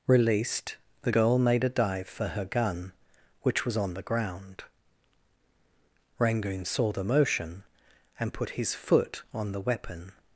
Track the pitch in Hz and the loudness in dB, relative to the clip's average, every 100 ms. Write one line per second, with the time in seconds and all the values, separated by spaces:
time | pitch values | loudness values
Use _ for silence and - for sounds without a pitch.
0 | - 127 113 107 123 - - - _ _ | 6 6 6 2 0 -6 -8 -16 _ _
1 | 127 113 113 127 123 120 123 - 98 95 | 0 4 4 4 4 4 2 2 0 0
2 | 92 - 101 92 92 120 113 87 92 _ | -6 -4 -4 -2 -2 0 0 -2 -8 _
3 | _ _ _ _ - - 127 107 98 90 | _ _ _ _ -2 0 -2 -2 -2 -6
4 | - 113 104 95 98 95 - _ _ _ | -4 -2 -2 -6 -12 -16 -20 _ _ _
5 | _ _ _ _ _ _ _ _ _ _ | _ _ _ _ _ _ _ _ _ _
6 | _ _ 117 113 101 95 90 - 113 101 | _ _ 0 2 -2 -4 -4 0 0 0
7 | 95 139 147 - 82 90 - _ _ _ | 0 2 2 0 -6 -10 -16 _ _ _
8 | _ - 113 - 117 - 113 - - 156 | _ -6 -6 -4 -6 -4 -4 -6 4 4
9 | - - - 117 104 98 101 117 - 85 | 4 -8 -10 -6 -4 -2 -2 -2 -4 -10
10 | 90 _ _ | -12 _ _